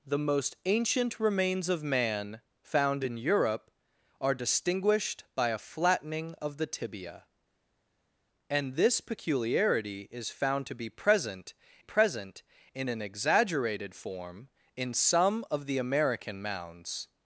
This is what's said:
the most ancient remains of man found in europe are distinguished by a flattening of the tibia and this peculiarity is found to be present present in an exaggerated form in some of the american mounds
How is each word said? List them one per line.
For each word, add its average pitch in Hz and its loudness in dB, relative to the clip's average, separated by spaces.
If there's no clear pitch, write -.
the 143 0
most 143 0
ancient 233 0
remains 185 2
of 165 0
man 113 0
found 139 2
in 120 -2
europe 123 0
are 135 2
distinguished 185 0
by 120 2
a 110 0
flattening 160 0
of 147 -4
the 156 0
tibia 95 -8
and 139 0
this 208 2
peculiarity 123 0
is 120 -8
found 139 -2
to 127 -8
be 117 -8
present 120 0
present 127 0
in 135 -4
an 113 -4
exaggerated 110 0
form 92 -10
in 127 -4
some 196 4
of 143 -2
the 135 0
american 123 0
mounds 87 -8